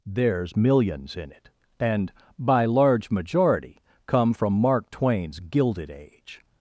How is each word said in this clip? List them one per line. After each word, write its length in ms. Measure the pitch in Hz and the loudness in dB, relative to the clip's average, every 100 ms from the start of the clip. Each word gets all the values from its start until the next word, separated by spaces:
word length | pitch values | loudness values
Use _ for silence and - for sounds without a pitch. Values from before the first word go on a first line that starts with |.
"There's 500 | - 101 123 90 87 | -6 0 0 0 -2
millions 600 | 107 117 139 104 73 69 | 2 4 4 2 -4 -10
in 160 | - 73 | -12 -12
it," 180 | - - _ _ _ | -16 -20 _ _ _
and 320 | 117 107 92 _ _ - | -2 -2 -4 _ _ -8
"By 260 | 127 127 | 0 2
large 460 | 113 123 139 120 - | 2 4 4 2 0
majority" 720 | 101 85 170 180 95 - - _ _ - | -4 -2 0 2 0 -4 -20 _ _ -2
come 260 | 131 117 | 2 2
from 220 | 113 104 | 0 0
Mark 380 | 101 127 127 - | 2 2 0 -4
Twain's 480 | - 131 107 82 78 | -4 -2 -2 -4 -12
Gilded 520 | 85 143 127 92 73 | -4 0 0 -2 -8
Age. 500 | 71 73 _ - - _ _ | -14 -20 _ -20 -20 _ _